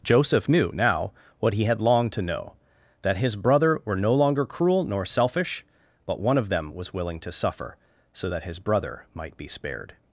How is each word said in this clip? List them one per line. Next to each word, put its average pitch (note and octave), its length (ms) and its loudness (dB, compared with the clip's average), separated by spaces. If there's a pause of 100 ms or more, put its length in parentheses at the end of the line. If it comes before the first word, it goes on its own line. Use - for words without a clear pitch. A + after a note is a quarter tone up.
Joseph B2+ 460 4
knew D3+ 240 4
now, F#2+ 380 0 (280)
what A2+ 140 2
he G#2+ 120 0
had A2 160 0
longed A#2+ 320 2
to - 80 -4
know, F2 320 -6 (480)
that F#2+ 160 0
his A2+ 180 -2
brother C#3+ 500 2
were G#2 100 -2
no G2+ 180 2
longer C#3+ 320 2
cruel F3+ 380 2
nor G2 220 -2
selfish, - 600 -2 (400)
but F#2 140 -4
one B2 180 2
of A2 120 -2
them D#2+ 240 -2
was F2+ 200 -10
willing E2+ 260 -4
to E2+ 120 -10
suffer, - 460 -4 (360)
so - 160 -6
that F2 140 -4
his F2 160 -10
brother F#2 540 -2
might D#2+ 240 -10
be D2+ 100 -12
spared. B1+ 480 -10 (180)